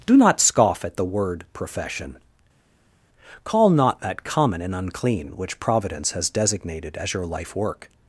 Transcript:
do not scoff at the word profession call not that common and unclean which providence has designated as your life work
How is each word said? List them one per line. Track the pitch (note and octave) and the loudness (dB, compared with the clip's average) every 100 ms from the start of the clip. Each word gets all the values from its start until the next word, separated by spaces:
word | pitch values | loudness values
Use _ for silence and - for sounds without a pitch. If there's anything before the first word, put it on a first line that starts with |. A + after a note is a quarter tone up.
do | - C4+ | 6 6
not | A3 - | 8 4
scoff | - - G#2+ F2+ | 2 4 2 2
at | F2 - | -8 -4
the | |
word | F2+ G2+ F#2+ E2+ - | -4 -2 -2 -4 -10
profession | - E2+ - - - C2+ - _ _ _ _ _ _ _ _ _ _ - - | -12 -8 -8 -8 -10 -12 -14 _ _ _ _ _ _ _ _ _ _ -20 -18
call | - A3 A3 | -2 4 6
not | D#3 B2+ - | 6 4 2
that | G2 F#2 | -8 -8
common | - D#3 C#3+ E2 | -4 0 0 0
and | F2+ F#2 | -4 -4
unclean | F#2 - B2 G#2 C#2+ | -6 -2 -2 -2 -6
which | F#2 F#2 - | -10 -10 -4
providence | - A2 G2 D2+ D2+ | 0 0 0 -6 -6
has | F2+ D#2+ | -6 -4
designated | A2 G#2+ G#2 F2 D#2+ D#2+ D#2+ | -2 -2 -2 -8 -10 -10 -10
as | E2+ | -8
your | G2 F2 | -6 -6
life | D#2+ F2 F#2+ | -8 -8 -6
work | G#2 - - _ | -6 -6 -18 _